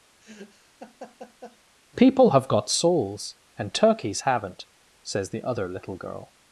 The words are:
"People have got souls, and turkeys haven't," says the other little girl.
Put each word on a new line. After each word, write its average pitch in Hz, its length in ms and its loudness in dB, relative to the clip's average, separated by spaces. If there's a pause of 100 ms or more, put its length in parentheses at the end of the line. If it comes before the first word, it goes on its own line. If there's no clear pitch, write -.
(2000)
"People 262 340 8
have 131 180 4
got 104 200 0
souls, 127 680 -2 (200)
and 104 160 -6
turkeys 214 500 0
haven't," 117 440 -4 (380)
says 98 260 -6
the - 140 -8
other 113 260 -6
little 92 280 -12
girl. 95 360 -14 (180)